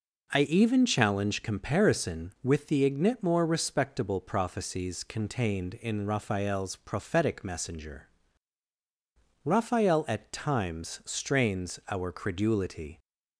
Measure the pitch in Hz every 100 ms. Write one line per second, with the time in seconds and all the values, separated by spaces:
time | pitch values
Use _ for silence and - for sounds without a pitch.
0 | _ _ _ 143 143 170 226 262 247 -
1 | 107 101 104 - - 101 - 156 208 113
2 | - 82 85 _ 123 147 - 147 139 139
3 | 190 254 175 170 165 165 - - 165 -
4 | 104 95 - 104 92 - - 95 92 85
5 | - 110 104 - 113 98 90 113 117 107
6 | 101 107 - 101 101 98 95 - - 107
7 | - 165 143 - 98 85 - 82 76 67
8 | - _ _ _ _ _ _ _ _ _
9 | _ _ _ _ 139 208 226 233 202 156
10 | 147 110 - - - 131 92 82 85 -
11 | - - - 139 117 95 90 - - 98
12 | 90 - 104 87 107 107 90 - 76 78
13 | _ _ _